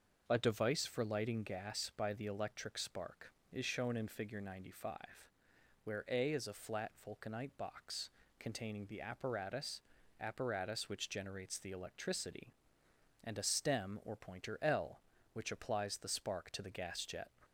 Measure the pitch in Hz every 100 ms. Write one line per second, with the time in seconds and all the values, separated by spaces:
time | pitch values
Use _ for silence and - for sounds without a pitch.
0 | _ _ - 120 120 104 113 156 - -
1 | 110 107 113 113 104 92 104 - - -
2 | 107 104 104 101 104 - 107 - - -
3 | 87 - - _ _ 123 123 - 123 117
4 | 107 - 107 107 98 95 95 - - -
5 | - - - _ - - - - - 107
6 | - 123 139 147 104 101 - 107 113 -
7 | - 104 110 110 135 - 98 - - -
8 | - - - - 123 107 113 104 101 104
9 | 73 - 135 110 95 123 - - - -
10 | - - 113 - 127 98 95 110 - 101
11 | - 107 98 95 92 - 98 92 90 -
12 | - - 92 - - - _ _ - -
13 | - _ - 104 - - 151 131 95 101
14 | - 107 - 92 - 107 156 123 76 -
15 | - - - 113 - 110 - 104 104 -
16 | - - - 92 - - 95 - 87 -
17 | - 85 - _ -